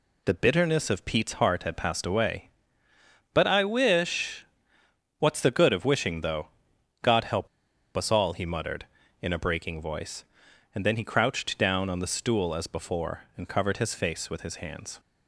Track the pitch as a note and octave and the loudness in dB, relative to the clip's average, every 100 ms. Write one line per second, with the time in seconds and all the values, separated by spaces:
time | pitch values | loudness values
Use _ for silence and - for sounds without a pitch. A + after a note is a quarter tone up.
0 | _ _ - F#2 - D#3+ E3+ D#3 - G2+ | _ _ -2 2 4 4 2 0 0 -2
1 | - A2+ A2 - A2 F2+ F2 - F2 E2 | 0 -2 -2 0 2 2 -4 -4 -4 -4
2 | F2 G#2 G#2 F#2 - _ _ _ _ _ | -2 0 0 -4 -12 _ _ _ _ _
3 | _ _ _ D3 F3+ G3 G3 A#3 C4 E3+ | _ _ _ 2 4 2 2 2 4 4
4 | F3 - - - - _ _ _ _ _ | 2 -4 -6 -10 -18 _ _ _ _ _
5 | _ _ D3+ - C3+ A#2+ E3 F#2+ C3 C#3+ | _ _ 0 4 0 4 4 4 0 0
6 | F#2+ E2 D#2+ D#2 - _ _ _ _ _ | 0 -2 -2 -4 -6 _ _ _ _ _
7 | - A#2 - G#2 - _ _ _ _ F#2+ | 4 4 2 -2 -2 _ _ _ _ -4
8 | - A2 F#2 E2 F2 E2+ D2 D2 - _ | 2 4 4 0 -4 -4 -4 -8 -12 _
9 | _ _ F#2+ E2 F2 E2 - D#2+ D#2+ D2+ | _ _ -4 -2 0 -2 -4 -8 -6 -6
10 | E2+ - _ _ - _ _ - F#2+ A2+ | -8 -12 _ _ -20 _ _ -2 0 0
11 | G#2+ A#2 A#2 - - - G2 F#2+ F#2+ F2+ | 0 2 2 0 -6 0 2 2 0 -2
12 | F2+ - - A2+ F2 D#2+ - D#2+ - F2 | -4 -4 0 2 2 -2 -6 -10 -6 -4
13 | E2 E2 - - F2+ - G2 - A2+ - | -4 -8 -12 -14 -4 0 0 -2 -4 -2
14 | F2+ D#2+ - E2 E2+ - D#2+ C#2+ - - | -4 -4 -8 -8 -8 -10 -12 -12 -14 -18
15 | _ _ | _ _